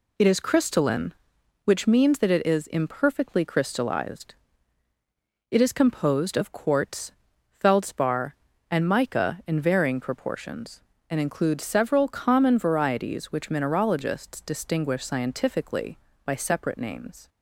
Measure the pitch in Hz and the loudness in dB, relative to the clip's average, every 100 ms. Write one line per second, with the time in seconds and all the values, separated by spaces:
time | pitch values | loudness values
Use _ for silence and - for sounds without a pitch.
0 | _ _ 196 190 - 330 - - 139 113 | _ _ 4 4 2 0 2 0 0 0
1 | 175 - _ _ _ _ - 185 - 233 | -4 -10 _ _ _ _ 0 2 4 4
2 | 277 285 196 175 - 156 - 165 160 - | 4 2 2 2 2 -2 -2 -4 -4 0
3 | 285 - 277 185 160 - 135 - 120 80 | 0 0 -2 -2 0 0 -2 -4 -2 -2
4 | - - - _ _ _ _ _ _ _ | -6 -12 -18 _ _ _ _ _ _ _
5 | _ _ _ _ _ 226 254 - 262 - | _ _ _ _ _ 2 2 4 2 4
6 | 151 139 180 - - - - 143 - - | 0 2 0 -2 -4 -6 0 0 0 -8
7 | - _ _ _ _ _ 196 196 196 - | -14 _ _ _ _ _ 4 4 0 -2
8 | 131 123 127 _ _ _ _ 170 170 208 | 0 0 -4 _ _ _ _ 0 2 2
9 | 262 - 90 175 - 156 156 190 147 131 | 0 0 -2 -4 -4 0 2 2 0 -2
10 | - 127 - - - 76 - - _ _ | -6 -8 -8 -8 -10 -12 -14 -18 _ _
11 | _ 156 147 - 165 147 - 208 226 277 | _ -4 -4 0 -2 0 0 0 2 2
12 | 277 - - 262 269 240 170 156 147 120 | 0 -2 2 4 4 4 2 2 0 -2
13 | - - - 160 - 156 143 165 220 156 | -4 -8 -6 -8 -4 -4 0 0 0 -2
14 | - - - - - 156 - 165 147 131 | -4 -8 -12 -16 -10 -10 -4 -4 -2 -4
15 | - 135 123 - 262 - - 98 - - | -4 -4 -4 -2 -2 -2 -4 -6 -6 -14
16 | _ _ - 135 - 170 143 - 117 65 | _ _ -8 -6 -2 -2 -2 -6 -8 -10
17 | - - - _ | -14 -20 -20 _